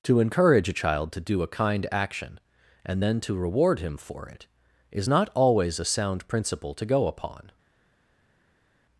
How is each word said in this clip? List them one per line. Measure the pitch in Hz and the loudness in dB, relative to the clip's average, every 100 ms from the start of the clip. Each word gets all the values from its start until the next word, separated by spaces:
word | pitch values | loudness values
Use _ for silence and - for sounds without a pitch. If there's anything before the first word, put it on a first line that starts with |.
To | - 120 | 4 4
encourage | 113 180 180 123 92 | 4 4 6 6 4
a | |
child | 87 80 76 78 | -2 0 0 -4
to | - | -8
do | 85 98 | -2 -2
a | 82 | -2
kind | - 107 104 - | 0 0 0 -2
action, | 101 98 - - - _ _ _ _ | -2 -4 -6 -12 -16 _ _ _ _
and | - 92 | -4 0
then | 104 113 | 0 0
to | - 95 | -2 -2
reward | 90 107 175 127 | 0 2 2 0
him | 82 71 | -4 -8
for | - - - | -12 -14 -14
it, | 58 - _ _ _ _ | -18 -20 _ _ _ _
is | - 104 | -4 2
not | 147 208 | 2 2
always | - 131 110 87 80 | 4 4 4 2 -2
a | |
sound | - - 101 92 - | -4 -2 -2 -4 -4
principle | 113 104 80 73 | -4 -4 -6 -8
to | 71 110 | -8 -2
go | 135 85 | 0 0
upon." | - - - - _ _ _ _ _ _ _ _ _ _ _ _ _ _ | -4 -12 -12 -20 _ _ _ _ _ _ _ _ _ _ _ _ _ _